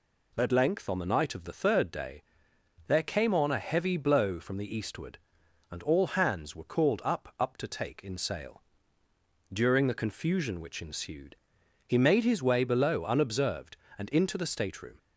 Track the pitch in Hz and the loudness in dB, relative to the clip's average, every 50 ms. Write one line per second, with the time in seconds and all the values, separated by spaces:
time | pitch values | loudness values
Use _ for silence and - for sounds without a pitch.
0 | _ _ _ _ _ _ _ - 123 120 127 127 127 156 202 - - - 95 92 | _ _ _ _ _ _ _ -2 2 4 4 4 4 4 0 -4 -4 -4 -2 -2
1 | 87 90 104 135 156 - - 90 85 90 - - - 196 226 190 120 85 - 76 | 0 0 2 2 0 0 -4 -10 -10 -12 -10 -2 0 2 2 2 0 0 -4 -8
2 | 67 65 69 73 _ _ _ _ _ _ _ _ _ _ _ - - - 139 160 | -8 -8 -10 -14 _ _ _ _ _ _ _ _ _ _ _ -20 -2 0 0 0
3 | 160 - - 208 226 233 196 165 143 147 139 107 - - 156 170 165 185 180 160 | 0 0 0 2 2 4 4 2 2 2 0 -2 -2 -2 -2 0 0 0 -2 0
4 | 135 143 147 131 107 98 92 82 - - 98 98 104 101 110 113 104 - - - | 2 4 4 4 4 2 -2 -6 -6 -6 -6 -6 -6 -4 -6 -6 -6 -6 -10 -10
5 | 76 64 - - _ _ _ _ _ _ _ _ _ _ 87 85 - 151 160 180 | -12 -12 -14 -18 _ _ _ _ _ _ _ _ _ _ -12 -6 0 2 2 2
6 | 190 - - 190 185 139 101 85 76 73 - 82 78 - - - 160 143 113 - | 2 0 0 0 2 2 0 -2 -6 -10 -12 -14 -14 -4 0 2 4 4 2 2
7 | - 135 170 - _ - _ - 127 - _ - - 104 - - 107 - - - | -2 -4 -4 -4 _ -18 _ -4 -4 -4 _ -12 -10 -10 -6 -8 -8 -8 -8 -12
8 | - 98 92 87 - - 98 82 69 62 - - _ _ _ _ _ _ _ _ | -10 -10 -6 -6 -4 -4 -4 -6 -8 -12 -14 -18 _ _ _ _ _ _ _ _
9 | _ _ _ _ _ _ _ _ _ _ 92 98 117 123 127 135 139 131 113 - | _ _ _ _ _ _ _ _ _ _ 0 2 4 4 4 4 4 2 0 0
10 | 113 107 - - - 160 185 190 151 120 92 85 80 76 - - 87 78 73 - | -4 -4 -4 -2 -2 0 0 0 0 -2 -6 -6 -8 -10 -10 -10 -10 -8 -8 -8
11 | - - 80 71 69 - - _ _ _ _ _ _ _ _ _ _ _ 123 120 | -8 -8 -10 -12 -14 -16 -20 _ _ _ _ _ _ _ _ _ _ _ 4 6
12 | 127 147 190 233 220 240 240 170 131 127 123 123 127 117 123 123 139 156 165 107 | 6 6 6 6 4 2 0 2 2 2 4 4 2 2 2 2 2 2 0 -2
13 | 82 98 120 143 151 117 107 120 139 123 85 71 64 - - _ _ - - - | -2 0 2 2 2 2 0 0 0 0 -2 -4 -10 -14 -20 _ _ -20 -10 -10
14 | 101 - 139 160 190 180 - - 90 - - - 110 95 - - - 62 - - | -6 0 2 2 2 2 -2 -6 -6 -6 -4 -2 -4 -4 -4 -10 -16 -16 -18 -20
15 | _ _ _ | _ _ _